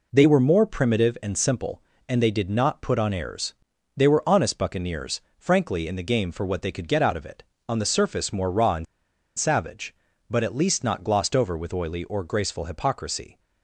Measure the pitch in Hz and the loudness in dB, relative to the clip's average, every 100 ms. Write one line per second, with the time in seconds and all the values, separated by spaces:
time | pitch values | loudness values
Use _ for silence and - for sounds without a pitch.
0 | _ 127 151 147 131 185 220 - 127 107 | _ 6 8 8 6 6 4 2 2 4
1 | 117 120 104 98 - 123 95 - _ _ | 2 0 -6 -2 -2 -2 -4 -10 _ _
2 | - 123 117 107 92 107 139 - - 117 | -4 2 2 0 -2 0 0 -2 -2 0
3 | 107 92 62 50 - _ _ _ _ - | 0 -2 -6 -8 -10 _ _ _ _ 2
4 | 143 151 - 190 120 - 92 98 90 80 | 4 4 4 2 2 -2 -4 -2 -4 -6
5 | 64 - _ _ - 190 170 87 80 92 | -6 -10 _ _ 0 0 2 -4 -4 -6
6 | 90 117 90 - 95 92 98 92 82 151 | -2 -2 -2 -4 -4 -2 -4 -8 -4 0
7 | 127 82 71 - _ _ - 117 101 - | 0 -2 -10 -18 _ _ -6 -4 -2 0
8 | 202 92 - 101 92 92 113 82 80 _ | 0 -2 -4 -2 -2 2 0 0 -8 _
9 | _ _ _ - 160 139 80 - - _ | _ _ _ -4 0 0 -2 -14 -16 _
10 | _ _ _ 120 110 120 190 - 120 95 | _ _ _ -2 -2 -2 -2 0 -2 -4
11 | 98 101 95 135 98 82 82 92 82 87 | 0 0 2 0 0 -4 -4 -4 -4 -4
12 | 87 101 82 110 98 - 82 82 139 131 | -4 -6 -2 -2 -2 -6 -8 -4 -4 -4
13 | 73 - - _ _ _ | -8 -10 -12 _ _ _